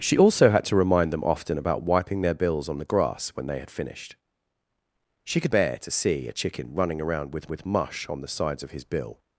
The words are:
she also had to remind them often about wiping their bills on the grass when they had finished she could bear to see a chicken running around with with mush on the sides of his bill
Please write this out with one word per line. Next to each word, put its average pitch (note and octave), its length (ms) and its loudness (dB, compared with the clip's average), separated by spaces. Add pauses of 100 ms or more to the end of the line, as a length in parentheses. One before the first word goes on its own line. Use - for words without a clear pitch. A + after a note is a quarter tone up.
she - 160 2
also F#3 320 8
had G#2 160 4
to - 100 0
remind F2+ 380 4
them D#2 100 -4
often D#2 360 0
about C#2+ 240 -2
wiping F2+ 380 0
their F2 120 2
bills D#2+ 340 0
on D2 120 -6
the D2+ 60 -8
grass - 440 0
when B1+ 160 -8
they C#2 140 -4
had C2+ 100 -14
finished - 460 -10 (1080)
she - 160 -2
could A#2 140 -2
bear F2+ 280 2
to - 120 -12
see C#2+ 380 -2
a A1+ 40 -10
chicken - 420 -6
running E2 260 0
around D2+ 340 -4
with D#2 160 -8
with D#2 160 -8
mush F#2 420 -2
on C#2 140 -8
the C#2 60 -12
sides D2+ 340 -4
of C2+ 80 -12
his C#2 140 -12
bill A#1+ 360 -6 (180)